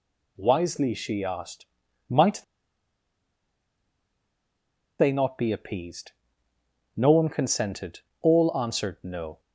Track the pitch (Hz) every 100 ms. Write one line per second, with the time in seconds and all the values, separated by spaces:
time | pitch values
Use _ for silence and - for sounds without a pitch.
0 | _ _ _ - 101 143 175 - 135 104
1 | - 104 92 90 87 - - _ _ _
2 | _ 123 185 - _ _ _ _ _ _
3 | _ _ _ _ _ _ _ _ _ _
4 | _ _ _ _ _ _ _ _ _ _
5 | 143 139 131 - 117 101 - 95 87 -
6 | - _ _ _ _ _ _ _ _ -
7 | 127 160 160 - 131 - 104 98 90 -
8 | _ _ 160 165 165 139 117 - 98 -
9 | 95 87 80 80 _